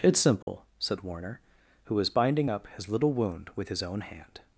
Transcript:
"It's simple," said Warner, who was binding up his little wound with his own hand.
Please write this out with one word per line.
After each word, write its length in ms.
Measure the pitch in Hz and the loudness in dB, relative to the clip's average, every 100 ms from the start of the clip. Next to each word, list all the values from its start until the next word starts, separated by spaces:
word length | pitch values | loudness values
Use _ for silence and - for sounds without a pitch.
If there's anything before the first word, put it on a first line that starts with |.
"It's 160 | 180 180 | 6 6
simple," 460 | 156 104 - - _ _ | 4 4 -2 -12 _ _
said 220 | - 98 | -6 -4
Warner, 400 | 92 85 90 127 _ _ _ _ | -6 -8 -10 -12 _ _ _ _
who 100 | - | -2
was 160 | 104 92 | 0 2
binding 400 | 123 123 151 139 | 2 2 2 0
up 220 | 101 - | -4 -8
his 200 | - 95 | -14 -4
little 240 | 110 151 | 0 2
wound 380 | 127 107 82 85 - | 2 -2 -2 -10 -8
with 100 | 95 | -6
his 160 | 92 | -6
own 200 | 87 101 | -4 -6
hand. 380 | - 85 - - _ | -8 -14 -18 -20 _